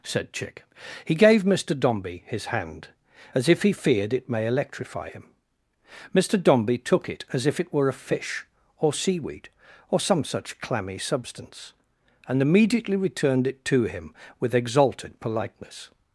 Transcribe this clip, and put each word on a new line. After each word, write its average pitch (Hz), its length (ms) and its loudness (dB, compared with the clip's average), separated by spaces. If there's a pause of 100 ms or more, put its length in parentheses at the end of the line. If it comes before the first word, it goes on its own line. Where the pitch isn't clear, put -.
said - 300 -4
Chick. - 300 -12 (420)
He 165 100 2
gave 214 300 8
Mister 185 300 0
Dombey 101 500 -2
his 110 200 -8
hand, 82 440 -6 (440)
as 127 140 0
if 170 140 4
he 202 100 4
feared 113 420 0
it - 160 -6
may 110 160 -2
electrify 120 640 -6
him. - 200 -18 (840)
Mister 190 260 2
Dombey 123 400 4
took - 300 0
it - 240 -10
as 127 140 -2
if 143 140 0
it 170 120 -6
were 139 160 2
a 131 60 0
fish, - 520 -6 (320)
or 151 140 2
seaweed, 139 560 -4 (420)
or - 100 2
some 170 240 2
such - 360 -6
clammy 98 380 -4
substance, - 760 -8 (540)
and 131 140 0
immediately 202 560 2
returned 135 500 0
it - 180 -8
to 127 180 2
him 87 300 -8 (260)
with 123 160 -2
exalted 120 640 0
politeness. - 680 -8 (240)